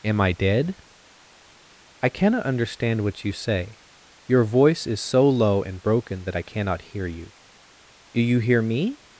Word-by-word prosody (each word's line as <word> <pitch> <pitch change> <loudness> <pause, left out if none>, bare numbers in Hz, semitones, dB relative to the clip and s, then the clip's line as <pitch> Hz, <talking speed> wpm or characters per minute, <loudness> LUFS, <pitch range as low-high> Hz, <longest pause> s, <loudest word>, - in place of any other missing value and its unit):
'Am 105 0 0
I 95 -2 +4
dead?' 105 - 0 1.2
'I - - +3
cannot 215 +4 +1
understand 115 -3 -2
what 105 -2 -4
you 100 - -2
say. 110 +1 -4 0.5
Your 125 -1 +5
voice 135 +9 +4
is 110 -3 -3
so 130 +2 +4
low 105 -7 +3
and 95 -1 -11
broken 105 -3 -1
that 95 -1 -6
I 85 - -2
cannot 90 -1 -5
hear 90 +3 -9
you. 85 -1 -11 0.8
Do 120 - 0
you 120 +1 +3
hear 120 0 +3
me? 150 - -2
110 Hz, 165 wpm, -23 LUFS, 95-125 Hz, 1.2 s, Your